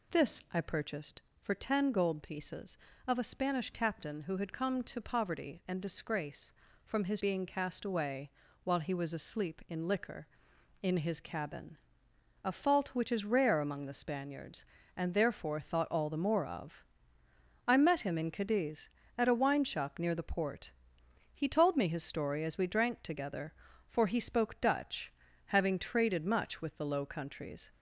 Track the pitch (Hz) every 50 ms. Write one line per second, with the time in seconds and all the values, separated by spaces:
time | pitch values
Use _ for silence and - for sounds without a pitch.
0 | _ _ - 339 294 - - - - _ - 170 156 - - 156 147 - - 147
1 | 151 - - - _ _ _ _ _ - 196 - - - 269 285 277 277 226 196
2 | 180 170 160 156 - - 160 151 - - - - - - - _ - - - -
3 | - - 247 240 240 - - - 269 269 269 262 226 - - - 233 220 196 -
4 | - 151 147 151 147 160 190 185 202 190 - - 262 262 262 254 240 - - 240
5 | - - - 240 214 180 165 - 147 147 - 170 _ - 185 185 190 196 - -
6 | - - 226 196 156 143 143 - - - _ _ - _ - _ _ - - 214
7 | 196 175 214 202 - 202 196 190 185 180 - 190 185 185 - - - 202 185 170
8 | 147 143 135 131 143 - _ _ _ - _ _ _ 185 175 170 151 165 185 175
9 | 175 156 165 156 - - - 220 202 160 - - - - 170 160 165 175 202 -
10 | - - - - 160 _ _ _ _ _ _ _ _ _ - _ - 185 180 170
11 | 147 170 160 151 - - - 160 147 147 - - - 151 156 - _ _ _ _
12 | _ _ _ _ _ _ _ _ - 196 175 - - 285 285 285 277 - - 247
13 | 233 - 240 220 202 208 226 262 269 240 175 151 147 147 143 143 143 135 143 -
14 | - - 147 139 139 143 139 139 135 - - - - _ - - - _ _ -
15 | 180 180 175 202 220 240 - - - 151 151 151 147 - - 165 160 - - 160
16 | 151 151 156 156 175 208 226 196 143 85 85 - - - - - - _ _ _
17 | _ _ _ _ _ _ _ _ _ _ _ _ _ - 247 269 294 339 349 320
18 | - 196 170 160 160 165 - - 196 196 220 202 160 147 156 - - - _ _
19 | _ - _ - 247 247 240 233 262 269 285 294 277 - - 165 139 143 - -
20 | 170 170 170 165 165 - - - 160 143 139 - - - - _ _ _ _ _
21 | - - _ - _ _ - - 285 269 - 302 330 370 349 302 202 160 160 165
22 | - - - 165 147 143 143 151 160 160 - - 185 180 - 214 226 240 - -
23 | - - 156 - 139 143 139 139 143 160 - - - - - - _ _ - 247
24 | 226 180 214 240 - - - 240 220 - - - - 226 160 - - - - -
25 | - - _ _ - - - _ _ - - 196 185 196 190 180 - - - 233
26 | 233 226 190 165 151 185 226 202 - - - - 165 156 _ - 151 143 143 143
27 | 143 - - 160 - 151 - - - - 78 - - - _ _